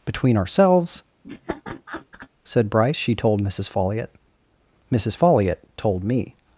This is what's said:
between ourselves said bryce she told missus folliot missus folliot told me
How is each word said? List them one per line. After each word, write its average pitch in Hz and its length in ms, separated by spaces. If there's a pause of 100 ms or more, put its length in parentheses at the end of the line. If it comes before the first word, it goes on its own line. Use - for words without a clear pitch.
between 120 320
ourselves 180 680 (1400)
said 110 280
bryce 117 260
she - 180
told 107 280
missus 101 260
folliot 104 460 (760)
missus 110 280
folliot 107 440 (140)
told 95 300
me 117 320 (200)